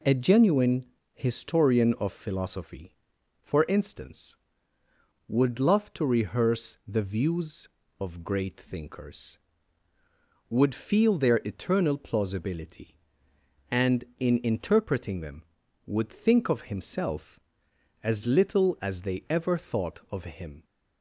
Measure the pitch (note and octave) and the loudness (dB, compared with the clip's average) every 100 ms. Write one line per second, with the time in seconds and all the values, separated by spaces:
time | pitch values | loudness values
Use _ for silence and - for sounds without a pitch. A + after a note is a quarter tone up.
0 | D3 C3+ B2 A3 A3 C#3 B2 B2+ B2+ _ | 2 2 4 6 6 6 4 2 -4 _
1 | _ _ B2+ - - E3 C#3+ A#2+ A#2 A#2 | _ _ -2 -2 0 4 4 6 4 2
2 | G2+ - - F#2+ F#2 F#2 E2+ D2+ E2 _ | -4 -4 -6 -4 -4 -6 -8 -16 -18 _
3 | _ _ _ _ _ C#3+ D#3 G3+ - - | _ _ _ _ _ 0 2 0 -2 -8
4 | C2 - - - _ _ _ _ _ _ | -10 -10 -10 -14 _ _ _ _ _ _
5 | _ _ - A2+ B2+ A#2+ C#3 G#3 - - | _ _ -4 0 0 2 2 2 0 -4
6 | D3 A#2+ G2+ A#2+ A2+ A#2 - - - G#2+ | 0 0 0 0 2 0 -4 -8 -4 -4
7 | G2 G#2+ D3+ E3+ D#3 - - _ _ _ | -2 -2 0 -2 -4 -8 -10 _ _ _
8 | F#2+ E2+ E2 G2 F#2+ - - F2+ D2+ - | -8 -8 -4 -2 -4 -8 -12 -10 -10 -14
9 | C#2+ - - - _ _ _ _ _ _ | -14 -10 -12 -12 _ _ _ _ _ _
10 | _ _ _ _ _ A#2 C#3 - - G#3 | _ _ _ _ _ 2 2 0 0 2
11 | A3+ F3+ B2+ A#2 A2 - - F#3+ E3 C#3 | 4 4 4 2 0 -8 -2 2 2 -2
12 | - A2 F#2+ F#2 F#2+ E2+ D#2 - - _ | -2 -2 -2 -4 -4 -6 -10 -16 -20 _
13 | _ _ _ _ _ _ _ B2 B2+ B2 | _ _ _ _ _ _ _ 0 2 0
14 | - _ B2 A#2+ A#2+ A2 - G#3+ A3 C3 | -2 _ 0 2 0 -4 2 2 2 -4
15 | - F#2 D#2 D2+ _ _ _ _ - G#2 | -2 -6 -8 -12 _ _ _ _ -4 -4
16 | A2 - - A#3+ A#3+ C3+ - G2 - - | -4 -2 2 4 2 -4 -4 -8 -4 -4
17 | D#3+ D#2+ - - _ _ _ _ _ _ | -4 -6 -10 -20 _ _ _ _ _ _
18 | A2 G#2 A#2+ C#3+ G3 G3+ F#3+ - G2 F#2 | -2 -2 2 2 2 2 0 0 -6 -4
19 | F#2+ F#2 _ E3 F3 F3 - A2 E2+ - | -4 -6 _ -4 -2 -4 -2 -4 -4 -8
20 | _ G2 E2+ - E2+ D2 _ _ _ _ | _ -10 -10 -12 -14 -14 _ _ _ _